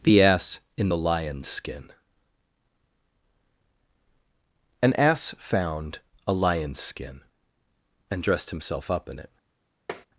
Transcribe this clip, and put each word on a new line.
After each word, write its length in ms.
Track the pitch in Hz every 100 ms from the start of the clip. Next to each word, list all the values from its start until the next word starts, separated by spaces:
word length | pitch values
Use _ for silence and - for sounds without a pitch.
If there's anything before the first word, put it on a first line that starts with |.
THE 200 | - 104
ASS 380 | 98 92 - - _ -
IN 120 | 98
THE 120 | 85
LION'S 500 | 82 82 78 69 67
SKIN 420 | - - 69 - - _ _ _ _ _ _ _ _ _ _ _ _ _ _ _ _ _ _ _ _ _ _ _ _ _ _ _ _
An 140 | 123
Ass 400 | - 147 156 - -
found 580 | - 101 87 78 78 - _ _ -
a 60 |
Lion's 460 | 95 90 87 73 67
Skin, 420 | - - 64 65 _ _ _ _ _ _ _ _ _
and 100 | 92
dressed 300 | 92 87 -
himself 400 | 82 - 71 -
up 180 | 87 -
in 80 | 69
it. 140 | - _ _ _ _ _ - - _